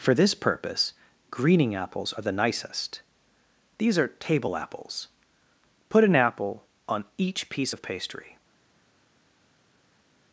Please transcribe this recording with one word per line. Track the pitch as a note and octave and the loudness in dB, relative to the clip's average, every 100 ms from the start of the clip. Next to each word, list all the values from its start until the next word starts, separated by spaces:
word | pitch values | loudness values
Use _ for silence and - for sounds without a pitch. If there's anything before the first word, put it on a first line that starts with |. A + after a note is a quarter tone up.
For | - | 4
this | B2 G3 | 4 4
purpose | - A2 - F2 F2 - - _ _ _ | 4 -2 -2 -6 -4 -4 -6 _ _ _
Greening | - C#3 F3+ B2 | -2 4 4 4
apples | G2 F#2 G2 F#2+ - | -2 -6 -8 -8 -6
are | |
the | G#2 | -4
nicest. | G2 A2+ - - - - - _ _ _ _ _ _ _ - | 0 -2 -2 -8 -10 -10 -14 _ _ _ _ _ _ _ -2
These | A3+ F3 | 2 2
are | B2+ | 0
table | - - D3+ A#2 E2 | -4 -2 0 0 -4
apples. | D2 - - - - _ _ _ _ _ _ _ _ | -6 -12 -12 -14 -14 _ _ _ _ _ _ _ _
Put | A3 | 4
an | G#3+ | 6
apple | D3+ A#2+ - G2+ G#2+ _ _ - | 6 4 0 -6 -6 _ _ -4
on | G#2+ G2+ - | -4 -4 -6
each | F#3 F#3 - | -4 -4 -8
piece | - B2+ | -6 -4
of | G#2+ | -6
pastry. | - F#2 - - - - _ _ _ _ _ _ _ _ _ _ _ _ _ _ _ _ _ _ _ | -8 -8 -8 -14 -16 -20 _ _ _ _ _ _ _ _ _ _ _ _ _ _ _ _ _ _ _